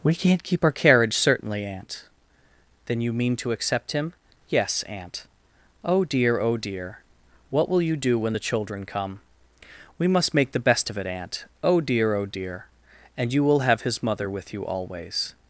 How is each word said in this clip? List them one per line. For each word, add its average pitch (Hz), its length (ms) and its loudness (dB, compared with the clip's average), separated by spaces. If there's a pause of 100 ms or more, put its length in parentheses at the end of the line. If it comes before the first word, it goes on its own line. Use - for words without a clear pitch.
"We 156 120 2
can't 185 280 2
keep - 220 0
our 160 80 4
carriage, 120 440 4
certainly, 104 500 0
aunt." 98 400 -12 (800)
"Then 117 160 0
you 117 100 0
mean 120 260 0
to - 120 -4
accept - 440 -2
him?" 151 200 -4 (340)
"Yes, 113 360 0
aunt." 95 420 -12 (580)
"Oh, 185 200 2
dear! 120 340 2
oh, 117 180 0
dear! 95 440 -8 (500)
What 143 180 0
will 180 140 2
you 160 140 0
do 131 200 2
when 110 180 0
the 107 140 -4
children 104 380 -4
come?" 98 360 -6 (760)
"We 170 80 0
must 185 280 2
make 139 180 2
the 123 160 0
best - 220 2
of 101 80 -6
it, 95 80 -6
aunt." 92 400 -8 (180)
"Oh, 175 160 4
dear! 117 340 2
oh, 101 120 0
dear! 95 400 -8 (500)
And 123 160 -2
you 143 100 4
will 143 180 4
have 123 220 2
his - 200 -4
mother 104 260 -2
with 98 240 -8
you 98 140 -6
always." 90 680 -6 (180)